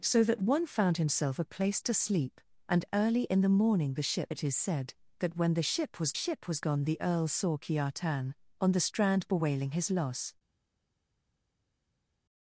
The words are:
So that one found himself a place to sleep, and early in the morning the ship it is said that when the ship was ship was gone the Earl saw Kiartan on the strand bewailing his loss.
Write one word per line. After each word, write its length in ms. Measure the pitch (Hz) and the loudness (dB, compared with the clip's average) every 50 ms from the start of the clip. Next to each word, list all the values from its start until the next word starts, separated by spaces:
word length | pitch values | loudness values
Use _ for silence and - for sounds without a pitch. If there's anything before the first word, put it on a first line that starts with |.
| - | -2
So 200 | - - 233 226 | 2 4 4 4
that 180 | 214 220 - | 4 2 0
one 240 | 190 214 269 320 339 | 2 2 2 0 0
found 320 | - - - 196 180 170 | -2 0 2 2 2 2
himself 400 | 170 160 147 - - 156 139 131 | 2 0 0 0 0 -2 -2 -2
a 80 | - 160 | -2 -6
place 360 | - - - 190 196 202 - - | -6 -4 -2 -2 -2 -2 -2 -2
to 100 | - 220 | -2 -2
sleep, 480 | - - - 202 170 135 127 _ - _ _ - - - - | -2 0 0 0 0 0 -2 _ -16 _ _ -20 -20 -4 0
and 160 | 180 175 - _ - | 0 0 2 _ 0
early 300 | 208 214 226 226 247 247 | 0 2 2 2 0 0
in 180 | - 190 190 | 2 2 2
the 80 | 190 196 | 4 4
morning 460 | 196 196 220 226 220 180 151 139 135 | 4 4 4 4 4 2 2 0 -2
the 120 | 143 147 | -2 -4
ship 260 | - - 190 151 | -2 -2 -4 -4
it 160 | _ 156 - - | _ -4 -4 -2
is 120 | 143 131 | -2 -2
said 380 | - - - 170 139 127 - - _ - - _ _ | -2 -2 -2 -2 -2 -4 -6 -10 _ -20 -20 _ _
that 160 | - 170 160 | -4 -4 0
when 200 | 170 170 170 165 | 0 0 2 2
the 80 | 165 151 | 0 0
ship 360 | - - - 320 - - - | -2 -2 -2 -4 -4 -4 -4
was 140 | 165 143 - | -4 -4 -4
ship 340 | - - 359 330 _ - | -4 -4 -4 -4 _ -4
was 140 | - 165 - | -6 -6 -2
gone 240 | - 156 147 143 139 | -2 -2 0 0 0
the 160 | 151 156 - | -2 -2 -2
Earl 280 | 175 180 175 165 165 156 | 0 0 0 0 0 -2
saw 280 | - - - 180 156 | -2 -2 -2 -2 -2
Kiartan 760 | 147 - - 160 147 143 139 - - - 165 147 135 131 131 135 _ - - _ _ | -2 -2 -2 -2 0 0 -2 -4 -4 -2 -2 -2 -2 -2 -4 -8 _ -18 -20 _ _
on 120 | 196 185 | 2 2
the 80 | 180 185 | 4 2
strand 460 | - - - - 208 196 196 190 - - | 0 0 0 0 2 2 2 0 0 0
bewailing 420 | 190 170 160 147 143 135 139 135 | -2 0 2 0 0 0 -2 -2
his 200 | 139 175 170 - | -2 -4 -2 0
loss. 440 | 190 180 151 127 127 - - - - _ _ _ _ _ _ _ _ _ _ _ _ _ _ _ _ _ _ _ _ _ _ _ _ _ _ _ _ _ _ _ _ _ _ _ _ _ _ _ _ _ | 0 0 0 -2 -4 -8 -10 -12 -14 _ _ _ _ _ _ _ _ _ _ _ _ _ _ _ _ _ _ _ _ _ _ _ _ _ _ _ _ _ _ _ _ _ _ _ _ _ _ _ _ _